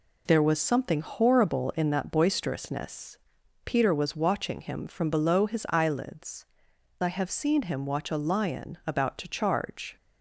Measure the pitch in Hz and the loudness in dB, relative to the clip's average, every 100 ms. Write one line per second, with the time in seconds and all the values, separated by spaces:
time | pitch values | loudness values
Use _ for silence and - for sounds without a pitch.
0 | _ _ - 160 151 156 - 247 254 151 | _ _ 2 4 6 2 2 0 2 -2
1 | - - 233 254 190 131 127 - 156 147 | -2 2 4 6 4 2 0 0 2 0
2 | - 156 175 - - - - 127 - - | 0 2 2 2 -4 -6 -6 -6 -6 -12
3 | - - _ _ _ _ - 233 220 147 | -16 -20 _ _ _ _ -2 2 4 2
4 | 147 151 160 196 - - - 135 160 - | 0 0 0 0 -4 -6 -6 -8 -8 -4
5 | 160 156 156 180 208 214 - 165 160 135 | 0 2 4 2 2 -2 -2 0 0 -2
6 | - - - - - _ _ _ _ _ | -6 -12 -16 -16 -20 _ _ _ _ _
7 | 180 180 185 - 285 302 185 135 139 143 | -4 -2 -4 -2 0 0 0 -4 -2 -4
8 | - 151 151 202 202 135 - - - 143 | -2 -2 0 0 0 -4 -8 -8 -4 -2
9 | 135 - - - 208 147 - - - - | -2 -4 -12 -2 0 0 -4 -10 -14 -16
10 | _ _ | _ _